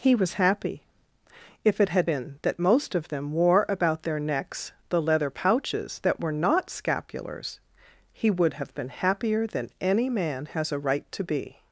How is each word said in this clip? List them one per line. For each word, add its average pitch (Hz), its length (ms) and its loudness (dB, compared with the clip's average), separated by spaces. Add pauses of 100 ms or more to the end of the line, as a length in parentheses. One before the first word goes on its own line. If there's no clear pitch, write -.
He 262 140 6
was 202 180 0
happy; 185 480 0 (800)
if 208 160 4
it 208 100 4
had 170 200 2
been 139 380 -2
that - 180 -2
most 190 360 2
of 160 120 -2
them 143 240 -4
wore 175 380 4
about 175 340 0
their 156 160 -2
necks 147 540 -4 (160)
the 170 120 2
leather 151 300 2
pouches - 720 -2
that - 180 0
were 160 140 -2
not 196 360 0
scapulars - 920 -6 (500)
he - 180 0
would 180 260 2
have - 200 -8
been 131 140 -6
happier 214 580 -2
than 123 320 -6
any 208 300 0
man 156 380 -2
has 156 260 -4
a 143 60 -4
right 143 340 -2
to - 100 -6
be. - 380 -4 (100)